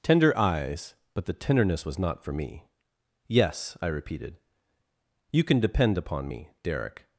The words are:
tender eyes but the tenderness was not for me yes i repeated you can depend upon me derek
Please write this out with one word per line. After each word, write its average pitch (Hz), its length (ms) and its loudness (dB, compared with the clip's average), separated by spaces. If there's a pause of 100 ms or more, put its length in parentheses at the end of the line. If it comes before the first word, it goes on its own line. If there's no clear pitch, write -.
tender 160 340 4
eyes 82 580 -2 (180)
but - 120 -4
the - 80 -4
tenderness 104 520 2
was 78 140 -6
not 87 240 -4
for 71 80 -6
me 73 340 -6 (600)
yes - 540 0
i 90 60 -2
repeated 73 500 -8 (960)
you 160 120 2
can 135 160 2
depend 107 380 2
upon 69 320 -8
me 58 240 -12 (120)
derek 69 420 -8 (140)